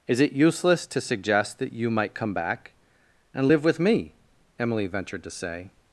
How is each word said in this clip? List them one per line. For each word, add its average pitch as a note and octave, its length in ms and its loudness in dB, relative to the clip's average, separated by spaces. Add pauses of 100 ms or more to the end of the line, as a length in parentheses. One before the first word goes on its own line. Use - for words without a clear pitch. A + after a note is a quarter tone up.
"Is A#2+ 120 2
it C#3+ 140 4
useless D#3+ 540 2
to - 140 -4
suggest G#2 580 0
that B2+ 140 -6
you A#2 180 -2
might G#2+ 240 -2
come G#2+ 180 -4
back, F2 400 -6 (640)
and C3+ 120 0
live D3 200 4
with E3 160 2
me?" E3 340 0 (420)
Emily A2+ 300 -2
ventured F#2 380 -8
to G2 60 -12
say. F2+ 420 -10 (200)